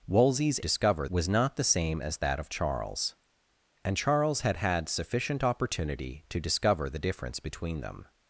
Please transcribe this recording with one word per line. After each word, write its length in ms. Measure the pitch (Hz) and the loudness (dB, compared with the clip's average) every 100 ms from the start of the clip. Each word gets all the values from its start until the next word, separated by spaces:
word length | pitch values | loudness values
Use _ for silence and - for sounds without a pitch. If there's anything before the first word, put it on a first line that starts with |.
| - | 4
Wolsey's 520 | 127 131 131 151 131 | 6 6 4 0 0
discover 480 | - - 107 82 71 | -2 2 2 2 0
was 200 | 87 82 | 0 4
not 280 | 107 131 - | 2 2 0
the 60 | |
same 380 | - 90 82 80 | 0 2 2 0
as 180 | 76 - | -4 -2
that 200 | 69 67 | 0 -2
of 100 | 78 | -4
Charles, 640 | - 78 64 50 50 - - _ _ _ _ _ _ | -2 -2 -2 -4 -4 -6 -6 _ _ _ _ _ _
and 120 | 92 98 | -2 0
Charles 440 | - 147 151 143 | 2 2 2 2
had 160 | 113 92 | 0 0
had 320 | 101 87 80 | 0 0 -2
sufficient 540 | - 80 120 - 139 | -6 -2 -2 -2 0
opportunity 840 | 127 120 123 - 78 69 65 71 _ | 0 0 -2 -2 -2 -4 -6 -10 _
to 120 | 90 | -4
discover 480 | 80 - 110 90 69 | -2 2 2 2 -2
the 100 | 71 | -2
difference 400 | 92 - 64 - | -4 -4 -8 -8
between 420 | 73 - 82 80 | -8 -6 -6 -6
them. 260 | 52 50 - _ | -8 -12 -18 _